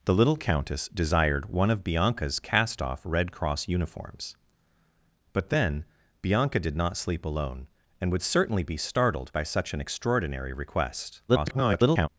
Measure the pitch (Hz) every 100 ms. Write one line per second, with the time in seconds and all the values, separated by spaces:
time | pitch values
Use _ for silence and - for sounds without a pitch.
0 | - 92 127 151 - 76 67 71 - -
1 | 78 82 78 71 - 90 101 107 90 82
2 | 101 120 73 - - 107 113 - 67 65
3 | 92 82 87 - 78 73 - 90 82 -
4 | - - - - _ _ _ _ _ _
5 | _ _ _ 120 - 151 95 73 - _
6 | _ _ 92 107 139 113 82 76 87 104
7 | - 85 80 76 71 64 65 _ _ _
8 | 92 90 - 175 190 104 82 80 - -
9 | 123 71 65 78 76 98 - 73 71 -
10 | 120 120 80 67 67 65 71 92 64 -
11 | - - - 120 76 131 127 98 123 156
12 | 87